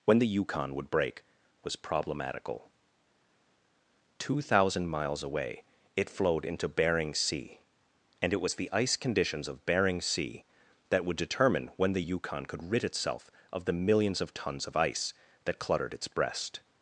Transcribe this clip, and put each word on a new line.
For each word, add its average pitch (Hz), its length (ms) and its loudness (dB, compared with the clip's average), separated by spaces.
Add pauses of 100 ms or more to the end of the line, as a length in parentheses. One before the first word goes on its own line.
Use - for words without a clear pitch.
When 110 120 8
the 120 100 6
Yukon 87 460 0
would 71 160 -6
break 73 340 0 (400)
was - 120 -6
problematical. 69 920 -4 (1500)
Two 143 240 -2
thousand 98 460 4
miles 73 340 -2
away 69 400 -4 (360)
it 98 100 0
flowed 85 380 0
into 85 200 -4
Bering 80 480 2
Sea, - 460 -4 (640)
and 92 100 2
it 98 80 0
was 87 160 -2
the 92 160 -6
ice 117 240 0
conditions 85 540 0
of 65 160 -12
Bering 90 340 2
Sea - 460 -4 (420)
that 92 160 2
would 87 140 -2
determine 85 580 2
when 95 160 4
the 92 100 0
Yukon 80 440 -6
could 82 260 -10
rid 113 140 0
itself - 480 -6 (180)
of 90 140 -6
the 92 80 0
millions 98 480 4
of 85 120 -4
tons 69 320 -6
of - 120 -4
ice - 360 0 (300)
that - 160 -2
cluttered 69 340 0
its - 140 -8
breast. - 540 -4 (200)